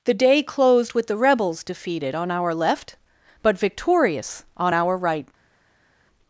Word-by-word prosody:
The 245 - +3
day 260 +4 +5
closed 255 -4 +3
with 230 -1 -1
the 210 - -2
rebels 210 -9 +2
defeated 170 -6 -7
on 170 +2 -4
our 175 -1 -2
left, 165 - -2 0.5
but 215 -4 +2
victorious 325 - 0
on 180 0 0
our 170 +2 +1
right. 160 -6 -3
185 Hz, 145 wpm, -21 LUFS, 170-245 Hz, 0.5 s, day